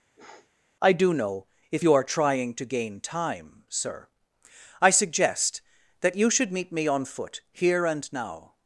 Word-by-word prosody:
I 190 - +7
do 185 0 +3
know 100 -9 -4 0.2
if 160 +1 -3
you 160 -3 +6
are 135 -2 +4
trying 135 -5 0
to 135 - -7
gain 115 -5 -6
time, 150 - -7
sir. - - -5 0.7
I 185 +1 +8
suggest 190 -5 +3 0.4
that 180 +1 +1
you 225 +3 +3
should 245 -5 +3
meet 185 -1 -5
me 155 -2 -3
on 140 -2 0
foot - - -10
here 175 -1 +1
and 150 -3 -4
now. - - -9
155 Hz, 160 wpm, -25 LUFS, 130-180 Hz, 0.7 s, I